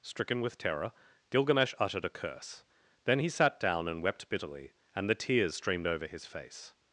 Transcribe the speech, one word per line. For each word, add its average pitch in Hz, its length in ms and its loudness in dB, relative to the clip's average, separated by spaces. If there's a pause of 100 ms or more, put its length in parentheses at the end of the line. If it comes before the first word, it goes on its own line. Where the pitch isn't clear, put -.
Stricken - 400 -2
with 120 160 -4
terror, 85 340 -2 (380)
Gilgamesh 135 500 4
uttered 98 260 0
a 87 40 -2
curse. - 540 -10 (420)
Then 131 140 4
he 156 120 0
sat 151 300 2
down 85 280 0
and 82 160 -4
wept - 260 -2
bitterly, 73 440 -6 (220)
and 98 140 -2
the 110 60 2
tears 110 400 2
streamed 87 320 -2
over 80 200 -2
his 80 180 -12
face. - 480 -14 (200)